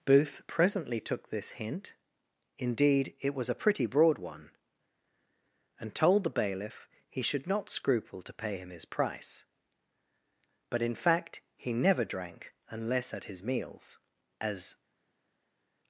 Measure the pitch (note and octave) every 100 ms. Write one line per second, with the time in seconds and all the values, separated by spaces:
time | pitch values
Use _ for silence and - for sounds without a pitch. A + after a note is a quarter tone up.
0 | - C#3 D3+ - - - F#3 G3+ C#3 A#2
1 | - B2 - G#2+ - - A2 E3+ - -
2 | _ _ _ _ _ - B2 A#2+ C#3+ C#3
3 | C3+ - C#3 C#3 B2 A2+ G#3+ G3+ A2+ C3
4 | E3 - F2 D#2 D#2 _ _ _ _ _
5 | _ _ _ _ _ _ _ _ G#2+ -
6 | E3 G3+ E3 B2 G#2 F#2+ G#2+ - - _
7 | _ - A#2 C#3 D3+ G3+ G3 - - A#2+
8 | - F#2+ - - G#2+ F#2+ F#2 F2 - -
9 | B2+ C2+ - - - _ _ _ _ _
10 | _ _ _ _ _ _ _ A2+ A#2 A#2
11 | F3 E3+ F3 - _ _ B2+ A#2 E3 D3+
12 | A2 F#2 F2 F#2 - _ _ A2+ A2+ B2+
13 | - G#2 - F#2 G2+ B2+ D#2+ - - -
14 | _ _ _ _ A2 G2 - - _ _
15 | _ _ _ _ _ _ _ _